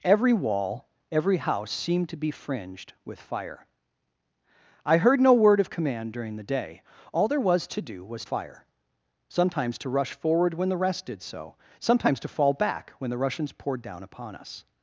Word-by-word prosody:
Every 215 +7 +6
wall, 100 - -2 0.2
every 185 +5 +3
house 105 - -2
seemed 175 +6 -1
to 165 - -9
be 155 0 -2
fringed 95 -12 -9
with - - -11
fire. - - -9 1.2
I 160 +2 +5
heard 250 +10 +5
no 260 0 +9
word 210 -4 +8
of 195 - +2
command 120 -9 -3
during 110 -2 -7
the 105 -1 -13
day; 135 -1 -4 0.3
all - - +3
there 290 - 0
was 180 -8 +2
to - - -5
do 90 - -11
was 115 +3 -9
fire - - -7 0.6
sometimes 175 -10 0
to 130 - -6
rush 140 0 0
forward 165 +2 +1
when 185 +3 -1
the 185 - 0
rest 185 0 -1
did - - -9
so, - - -11 0.2
sometimes 230 - +3
to - - -7
fall 140 -1 +2
back 210 +8 -2
when 130 -2 -4
the 120 - -3
Russians 135 +2 -2
poured 130 -4 -5
down 95 -5 -11
upon - - -13
us. - - -13
155 Hz, 185 wpm, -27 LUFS, 120-185 Hz, 1.2 s, no